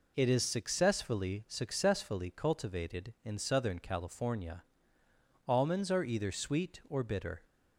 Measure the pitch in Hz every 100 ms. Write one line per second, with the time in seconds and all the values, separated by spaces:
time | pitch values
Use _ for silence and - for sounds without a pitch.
0 | _ - 123 127 - 120 - - 185 196
1 | - 110 92 101 - - 123 - 190 196
2 | - 98 90 - 151 160 110 90 82 90
3 | 98 - 113 104 - 135 117 87 - 90
4 | 87 - 120 113 82 82 _ _ _ _
5 | _ _ _ _ - 123 147 185 185 185
6 | 127 113 101 - - 147 180 - - 135
7 | 113 98 87 85 _ _ _